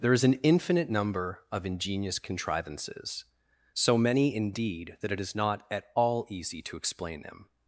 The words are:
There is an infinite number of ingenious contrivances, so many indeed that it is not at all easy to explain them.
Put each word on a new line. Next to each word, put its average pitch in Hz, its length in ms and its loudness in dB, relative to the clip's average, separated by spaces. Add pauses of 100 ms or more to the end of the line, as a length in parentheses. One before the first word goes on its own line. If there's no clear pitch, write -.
There 120 120 4
is 127 100 4
an 131 180 6
infinite 170 480 4
number 98 520 -2 (100)
of 101 120 -4
ingenious 95 540 -2
contrivances, - 1080 -6 (500)
so 120 220 4
many 127 360 4
indeed 101 680 -4
that 101 100 -6
it 98 80 -2
is 98 160 -6
not 104 380 -2
at 101 200 -6
all 120 360 2
easy 85 340 -8
to - 140 -12
explain 80 460 -6
them. - 260 -18 (180)